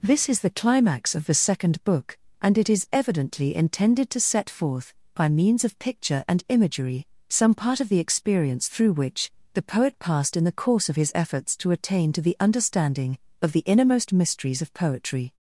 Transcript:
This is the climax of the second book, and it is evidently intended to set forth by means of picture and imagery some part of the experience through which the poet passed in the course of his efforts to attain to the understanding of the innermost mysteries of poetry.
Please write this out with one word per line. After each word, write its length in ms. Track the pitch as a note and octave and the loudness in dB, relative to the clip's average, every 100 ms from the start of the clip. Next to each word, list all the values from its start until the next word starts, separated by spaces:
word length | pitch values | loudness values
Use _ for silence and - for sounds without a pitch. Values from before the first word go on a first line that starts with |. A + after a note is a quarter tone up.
This 260 | G3+ D4 - | 2 2 2
is 100 | A#3 | 0
the 180 | F#3 - | -2 0
climax 560 | A#3 C4 A3+ B2+ - | 0 2 2 0 -4
of 140 | E3 D#3 | -4 0
the 80 | |
second 480 | D3+ - F#3+ F3 D#3+ | 0 0 0 0 0
book, 340 | - D#3 - - - _ | 0 -2 -2 -20 -20 _
and 160 | G3+ G3+ | 2 2
it 140 | G#3+ | 2
is 160 | G#3 - | 0 0
evidently 600 | C4 C4+ E3 C#3 - C#3 | -2 0 -2 -4 -4 -4
intended 560 | - D#3+ - G#3+ A#3+ B3+ | 0 -2 2 2 2 0
to 100 | B3 | -2
set 300 | - A3 - | 0 -2 -4
forth 460 | - D#3 C3 - - - | -6 -4 -4 -8 -20 -14
by 140 | - D#3 | -2 2
means 340 | D3+ F#3+ A#3 | 4 4 2
of 160 | A3+ - | -2 -4
picture 460 | B3+ B3+ - C#3 - | -8 -6 -4 -4 0
and 160 | F3+ - | -2 2
imagery 580 | B3 F#3 - B2+ B2+ - - _ | 2 2 0 -4 -6 -10 -20 _
some 260 | - A3+ | 2 2
part 280 | G#3+ A3+ C4 | 2 0 -2
of 80 | A#3 | 0
the 80 | F#3+ | 0
experience 680 | D#3+ - - F#3+ C#3+ B2 - | 0 -4 0 0 0 -2 -6
through 280 | - A3+ | 0 2
which 360 | D#3 C3+ - - - - | 2 -2 -4 -10 -12 -8
the 100 | - | -8
poet 360 | - G#3 C4+ _ | -2 0 0 _
passed 400 | F3 D3+ C#3+ F3 | -2 0 0 0
in 60 | |
the 120 | E3+ - | 0 0
course 320 | - A3+ - | 0 0 0
of 80 | |
his 160 | D3 D3+ | -2 0
efforts 440 | F3 E3 C3+ - - | -2 -2 -4 -6 -4
to 140 | F3+ | -2
attain 420 | F3 - F#3+ D#3 | -2 0 0 0
to 80 | D#3 | 0
the 160 | E3 - | -2 2
understanding 800 | G3+ A#3 - G3 D3+ C3+ C3 C3 - - | 0 2 0 0 0 -2 -4 -6 -12 -4
of 100 | E3 | -2
the 120 | D#3+ | 0
innermost 480 | - G#3 B3+ B3 - | 2 4 4 2 2
mysteries 480 | F#3 E3+ - C3+ C3 | 0 0 -2 -4 -4
of 120 | D#3 | -8
poetry. 600 | - E3 B2+ - C3 B2 _ _ | -2 -2 -2 -4 -6 -6 _ _